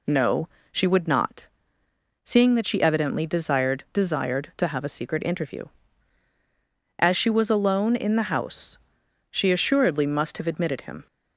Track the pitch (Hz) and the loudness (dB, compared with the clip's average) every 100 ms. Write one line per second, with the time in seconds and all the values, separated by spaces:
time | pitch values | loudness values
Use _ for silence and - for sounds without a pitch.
0 | - 143 117 113 165 _ _ - 185 185 | 0 2 2 2 -2 _ _ -2 2 2
1 | 165 131 - - - _ _ _ _ _ | 2 0 0 -6 -20 _ _ _ _ _
2 | _ _ - 240 247 240 214 - 160 156 | _ _ 2 4 4 2 0 0 2 2
3 | 147 156 156 170 156 139 131 135 - 202 | -2 -2 -2 -4 0 0 0 -2 -4 -2
4 | 185 147 135 131 151 - 156 143 147 - | 0 -2 -2 -4 -6 -4 -4 -2 -6 -8
5 | 127 156 - 175 151 - - _ _ _ | -6 -4 -4 -4 -6 -8 -14 _ _ _
6 | _ _ _ _ _ _ _ _ _ - | _ _ _ _ _ _ _ _ _ 0
7 | 175 185 226 220 220 214 196 190 214 240 | 2 4 2 2 2 2 2 2 0 0
8 | 208 220 196 143 - - - - _ _ | 0 0 0 -2 -4 -8 -10 -16 _ _
9 | _ _ _ - 190 180 - 277 226 147 | _ _ _ -2 0 0 2 4 4 2
10 | 147 147 156 - 165 160 170 135 - 76 | 0 0 -2 -4 -6 -2 -4 -4 -8 -14
11 | - _ _ | -16 _ _